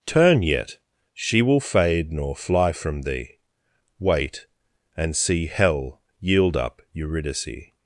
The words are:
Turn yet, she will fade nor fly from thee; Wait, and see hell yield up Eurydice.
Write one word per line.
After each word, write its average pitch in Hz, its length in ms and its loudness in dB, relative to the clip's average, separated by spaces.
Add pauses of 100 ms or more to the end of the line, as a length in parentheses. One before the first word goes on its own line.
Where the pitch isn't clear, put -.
Turn 160 380 4
yet, 71 340 -2 (360)
she - 280 0
will 135 200 4
fade 85 500 2
nor 71 240 -6
fly 90 380 0
from 73 300 -6
thee; 65 360 -8 (600)
Wait, 78 480 -2 (480)
and 82 200 -4
see 85 320 0
hell 76 540 -2 (180)
yield 92 380 2
up 60 240 -6 (120)
Eurydice. 76 800 -8 (140)